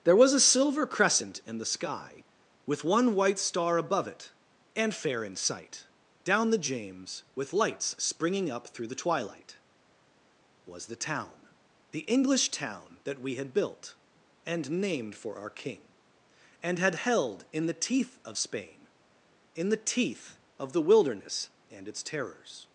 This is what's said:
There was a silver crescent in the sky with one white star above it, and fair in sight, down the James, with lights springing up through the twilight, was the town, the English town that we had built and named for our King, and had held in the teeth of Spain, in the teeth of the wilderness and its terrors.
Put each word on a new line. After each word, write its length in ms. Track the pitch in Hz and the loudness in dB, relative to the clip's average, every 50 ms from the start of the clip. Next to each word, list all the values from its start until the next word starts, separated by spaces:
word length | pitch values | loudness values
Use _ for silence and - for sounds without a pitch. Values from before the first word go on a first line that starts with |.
| _ | _
There 120 | 165 180 | 8 10
was 180 | 214 262 269 285 | 10 10 8 8
a 120 | 269 - | 6 6
silver 420 | - - 254 269 302 262 302 277 | 6 6 6 4 4 2 0 -2
crescent 560 | - - - 208 170 - - 113 98 92 - - | -2 2 4 4 4 4 2 0 -4 -12 -14 -10
in 120 | - 113 | -8 -8
the 160 | 113 110 - - | -6 -4 -6 -4
sky 500 | - 170 160 135 95 73 - - 78 - _ _ _ _ _ _ _ _ | -4 -4 -6 -6 -8 -10 -14 -20 -20 -20 _ _ _ _ _ _ _ _
with 200 | - 147 143 - | -4 -4 -2 0
one 300 | 156 196 233 254 247 208 | 2 4 4 4 4 4
white 240 | 190 196 196 196 196 | 4 4 2 2 2
star 380 | - - - 185 170 170 170 | -4 -2 -2 0 0 2 2
above 300 | 170 160 143 196 180 135 | 0 2 0 0 -2 -2
it, 260 | 110 - - - - _ _ _ _ _ _ _ _ _ | -4 -10 -14 -20 -20 _ _ _ _ _ _ _ _ _
and 220 | 214 220 220 196 | -2 0 0 -2
fair 300 | - - 156 127 117 110 | -2 -4 -2 -2 -2 -4
in 100 | 98 95 | -6 -6
sight, 540 | - - - 123 92 80 - - - - _ _ _ _ _ _ _ _ | -4 -4 -4 -4 -4 -10 -16 -20 -20 -20 _ _ _ _ _ _ _ _
down 280 | 175 196 214 233 226 | 2 2 2 4 2
the 140 | 226 208 147 | 2 2 0
James, 600 | 123 131 120 104 95 92 92 92 - - - - _ _ | -4 -4 -4 -6 -10 -12 -14 -14 -14 -14 -16 -16 _ _
with 180 | 131 135 - - | -8 -6 -2 0
lights 440 | 196 220 160 - - - - - - | 0 0 0 0 -4 -6 -6 -4 -4
springing 500 | - - - - 156 170 196 196 190 151 | -6 -6 -2 -2 -2 -2 0 0 -2 -2
up 200 | 117 120 - - | -4 -6 -8 -12
through 180 | - - 117 | -10 -10 -8
the 160 | 113 127 - - | -8 -8 -4 -2
twilight, 560 | 170 165 143 113 95 - - - - - - _ _ _ _ _ _ _ _ _ _ _ _ _ _ _ _ _ _ _ _ _ | -2 0 0 -2 -6 -10 -16 -20 -20 -20 -20 _ _ _ _ _ _ _ _ _ _ _ _ _ _ _ _ _ _ _ _ _
was 220 | 92 87 87 - | -16 -14 -14 -12
the 100 | - 113 | -12 -10
town, 500 | - - 151 156 131 104 82 - - - - _ _ _ _ _ _ _ _ | -8 -6 -4 -4 -4 -6 -8 -14 -20 -20 -20 _ _ _ _ _ _ _ _
the 180 | - 160 156 - | -10 -10 -2 2
English 400 | 233 269 262 269 277 254 - - | 4 4 4 4 4 2 2 -2
town 500 | - - 147 117 101 90 80 - - - _ | -2 -6 -6 -8 -8 -10 -14 -18 -20 -10 _
that 160 | 139 143 135 | -8 -8 -6
we 140 | 120 135 123 | -6 -6 -4
had 180 | 123 135 135 127 | -6 -8 -2 0
built 420 | 202 175 104 - - - - - _ _ _ _ _ _ _ _ _ _ | 0 0 0 -4 -12 -18 -18 -18 _ _ _ _ _ _ _ _ _ _
and 340 | 156 170 170 143 131 160 180 | -6 -4 -4 -2 -2 -2 -2
named 340 | 202 202 170 131 113 107 104 | 0 -2 -2 -4 -4 -8 -12
for 220 | - - 113 - | -10 -10 -10 -10
our 140 | 95 104 104 | -8 -12 -12
King, 300 | - - - 139 107 - - - _ _ _ _ _ _ _ _ _ _ - - - _ | -14 -10 -10 -10 -10 -10 -18 -20 _ _ _ _ _ _ _ _ _ _ -20 -20 -18 _
and 160 | - 170 180 165 | -4 -4 -2 2
had 260 | 180 190 165 - - | 2 0 0 0 0
held 400 | 247 240 202 143 117 95 87 - _ | 2 2 2 2 0 -4 -8 -14 _
in 140 | - 156 165 | -4 -2 -2
the 120 | 170 165 - | -2 -2 -4
teeth 400 | - - 240 269 226 - - - _ | -2 0 0 0 0 -2 -6 -18 _
of 140 | 113 107 | -10 -6
Spain, 500 | - - - - 110 92 80 - - - _ _ _ _ _ _ _ _ _ _ _ _ _ _ | -6 -6 -4 -6 -8 -8 -10 -18 -20 -20 _ _ _ _ _ _ _ _ _ _ _ _ _ _
in 140 | 165 170 202 | -4 0 0
the 120 | 220 214 | 0 0
teeth 560 | 214 - - 247 233 151 110 - - - - _ _ _ _ - | -2 -2 0 0 0 0 -4 -8 -16 -20 -20 _ _ _ _ -10
of 120 | 135 131 | -10 -2
the 100 | 135 175 | 0 2
wilderness 680 | 151 165 220 220 180 139 110 95 - - - - - - _ _ _ _ | 6 8 8 8 6 4 -2 -4 -8 -8 -8 -8 -8 -10 _ _ _ _
and 160 | 110 98 95 104 | -18 -14 -14 -12
its 160 | 107 - - | -12 -10 -10
terrors. 580 | - 156 147 127 95 82 - - - - - - _ | -8 -6 -6 -6 -8 -10 -16 -20 -20 -20 -20 -20 _